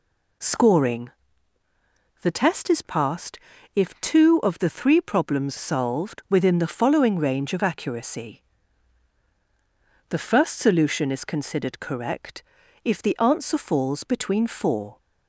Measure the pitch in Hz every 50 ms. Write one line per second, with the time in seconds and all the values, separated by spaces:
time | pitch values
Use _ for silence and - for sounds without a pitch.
0 | _ _ _ _ _ _ _ _ - - - - 247 226 185 160 139 123 120 117
1 | 120 120 _ _ _ _ _ _ _ _ _ _ _ _ _ _ _ _ _ _
2 | _ _ _ _ - 180 - - 247 311 381 - - - 339 - - - - 160
3 | 143 135 160 175 - - - - _ - - - - _ _ 202 190 - - _
4 | - - - 320 311 320 330 320 - 202 170 - 185 160 - - - 262 302 349
5 | - - - 190 151 - 147 135 139 139 - - - - 156 135 127 120 120 143
6 | 180 220 - - - _ 196 185 175 190 175 170 170 160 - - 233 269 294 311
7 | 269 226 202 175 151 135 131 135 139 139 - 175 214 180 156 - - 143 120 117
8 | 113 - - 131 113 113 92 _ _ _ _ _ _ _ _ _ _ _ _ _
9 | _ _ _ _ _ _ _ _ _ _ _ _ _ _ _ _ _ _ _ _
10 | _ _ - 170 - - - 254 330 - - - - 233 185 165 156 143 - -
11 | 160 135 135 - - - - 151 143 - - 147 139 131 - _ - - 147 120
12 | 120 123 - - - - _ - _ _ _ _ _ _ _ _ _ 247 208 -
13 | - 214 - - 226 240 302 - - - - 196 - - 165 139 131 131 139 -
14 | - - 254 - - - 190 214 226 226 - - - 175 123 104 104 104 101 _
15 | _ _ _ _ _